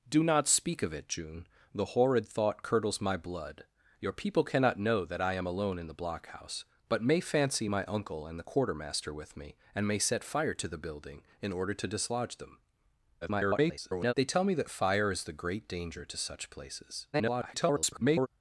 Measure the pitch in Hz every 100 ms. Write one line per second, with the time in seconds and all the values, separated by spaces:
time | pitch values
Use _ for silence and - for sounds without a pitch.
0 | - 151 165 151 139 - - 165 87 76
1 | - - 78 80 - _ _ 101 98 123
2 | 127 123 107 - 107 - - 113 107 -
3 | 98 92 87 87 71 - - _ _ _
4 | 98 - 202 175 147 135 127 - 104 110
5 | 82 - 92 92 90 90 104 90 82 78
6 | 85 78 - - - - - _ _ 113
7 | 120 165 - 156 143 - 107 101 - 107
8 | - 80 78 85 - 143 120 78 73 -
9 | - 76 76 - 73 - _ 101 104 104
10 | - 110 - 143 151 87 90 80 76 76
11 | - 71 _ _ 104 90 95 101 101 104
12 | - 120 120 - - - _ _ _ _
13 | _ _ - 104 98 101 160 - - 92
14 | 117 123 131 180 196 165 - - 95 101
15 | 104 92 - 78 87 104 - 87 87 -
16 | - - - 73 - - 73 - - -
17 | - 151 113 123 - - 170 143 - -
18 | 120 156 131 _